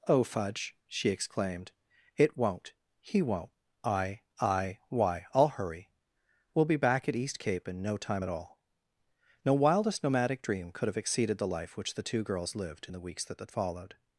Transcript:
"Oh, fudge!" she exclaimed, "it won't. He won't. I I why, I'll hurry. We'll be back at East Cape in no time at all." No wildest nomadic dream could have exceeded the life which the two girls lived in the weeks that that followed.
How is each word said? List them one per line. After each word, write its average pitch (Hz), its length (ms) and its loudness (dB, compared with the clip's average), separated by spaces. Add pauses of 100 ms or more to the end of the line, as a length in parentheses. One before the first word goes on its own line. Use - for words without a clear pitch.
"Oh, 139 160 6
fudge!" 104 520 -4 (120)
she - 220 0
exclaimed, 92 640 -4 (440)
"it 151 180 4
won't. 104 380 -2 (260)
He - 220 0
won't. 104 300 -2 (320)
I 98 380 -2 (180)
I 95 400 0 (100)
why, 92 420 0
I'll 143 180 6
hurry. 87 420 -6 (640)
We'll 160 100 6
be 156 100 2
back 131 320 2
at 147 80 -2
East 127 220 -4
Cape 92 300 -2
in 92 160 -6
no 104 140 -2
time 98 280 -2
at 92 60 -2
all." 85 320 -8 (840)
No 139 100 6
wildest 175 500 4
nomadic 131 360 2
dream 92 300 -4
could - 160 -4
have 101 100 -2
exceeded 107 420 0
the 98 120 -2
life 82 280 -6
which - 180 -8
the - 100 -6
two 113 180 -2
girls 90 320 -4
lived 87 320 -8
in 92 60 -14
the 90 80 -10
weeks 87 280 -10
that - 120 -12
that 107 140 -14
followed. 90 420 -6 (240)